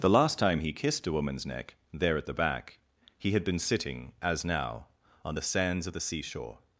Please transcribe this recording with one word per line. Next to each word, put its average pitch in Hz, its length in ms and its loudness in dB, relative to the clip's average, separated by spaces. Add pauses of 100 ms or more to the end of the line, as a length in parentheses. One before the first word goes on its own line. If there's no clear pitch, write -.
The 95 80 6
last 117 300 6
time 90 220 4
he 78 120 -2
kissed 147 320 -2
a 90 60 0
woman's 71 340 -2
neck, 62 300 -8 (180)
there 80 240 2
at 71 80 -4
the 71 80 -6
back, 69 460 -2 (400)
he 101 140 2
had 104 100 4
been 90 160 0
sitting, 65 600 -4
as 85 240 0
now, 67 440 -2 (380)
on 78 100 -4
the 76 80 -2
sands 90 460 0
of 87 80 -6
the 85 80 -6
seashore. 64 560 -8 (220)